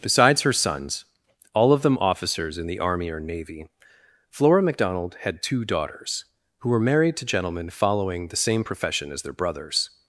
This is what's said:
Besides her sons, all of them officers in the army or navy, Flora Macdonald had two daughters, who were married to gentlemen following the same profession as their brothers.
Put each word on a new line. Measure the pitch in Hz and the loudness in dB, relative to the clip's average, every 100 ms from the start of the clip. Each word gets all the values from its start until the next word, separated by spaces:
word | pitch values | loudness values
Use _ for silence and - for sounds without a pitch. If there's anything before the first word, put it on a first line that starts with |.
Besides | 104 - 127 147 | 2 6 6 6
her | 143 | 2
sons, | 120 - 71 71 - - _ _ _ _ | 0 -2 -4 -6 -10 -12 _ _ _ _
all | 107 123 | 4 6
of | 143 | 6
them | 147 131 | 4 2
officers | 95 90 87 - 80 82 | 2 0 -2 -4 -6 -6
in | |
the | 85 92 | -8 -4
army | 90 90 85 | -2 -2 -4
or | 78 | -8
navy, | 78 85 80 80 78 _ - _ _ _ _ | -8 -10 -10 -14 -18 _ -20 _ _ _ _
Flora | - 143 185 | 2 4 6
Macdonald | 185 - 98 90 87 - | 2 0 -2 -2 -6 -6
had | - 82 | -8 -6
two | - 127 | -4 -4
daughters, | 107 87 76 - - - - _ _ _ | -2 -4 -4 -10 -10 -10 -12 _ _ _
who | 120 | 0
were | 120 | 2
married | 117 151 165 160 | 4 4 2 0
to | |
gentlemen | 120 101 87 85 85 | -2 -2 -2 -6 -8
following | - 101 104 95 87 87 | 0 2 2 -2 -4 -6
the | |
same | - - 113 | -2 0 0
profession | 110 98 82 - 71 | -2 -4 -4 -4 -6
as | 69 | -10
their | - | -10
brothers. | - 87 73 78 - - _ | -4 -4 -4 -6 -4 -4 _